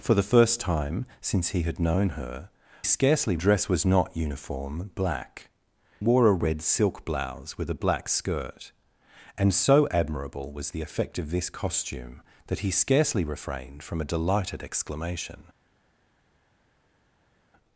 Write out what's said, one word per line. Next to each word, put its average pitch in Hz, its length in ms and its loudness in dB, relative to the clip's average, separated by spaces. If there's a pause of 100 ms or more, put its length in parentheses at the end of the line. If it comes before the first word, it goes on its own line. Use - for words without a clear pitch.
For 117 140 4
the 98 80 4
first 117 360 6
time 80 460 -2 (160)
since - 280 0
he 90 120 0
had 80 180 -2
known 87 300 2
her, 67 400 -8 (340)
scarcely 135 520 2
dress 95 340 2
was 90 180 2
not 92 280 4
uniform 73 800 -4
black; 85 540 -4 (500)
wore 120 260 4
a 107 60 8
red 80 300 2
silk - 440 0
blouse 69 540 -6
with 80 100 -4
a 78 60 -2
black 80 320 -2
skirt, - 640 -4 (680)
and 101 160 4
so 143 360 4
admirable 69 600 -2
was 73 200 -8
the 80 100 -6
effect - 380 -4
of 76 100 -4
this 87 180 -2
costume 62 760 -6 (240)
that 90 120 -2
he 98 120 -2
scarcely 131 520 2
refrained 71 600 -8
from 82 180 -4
a - 20 -2
delighted 90 600 -2
exclamation. 80 800 -8 (2250)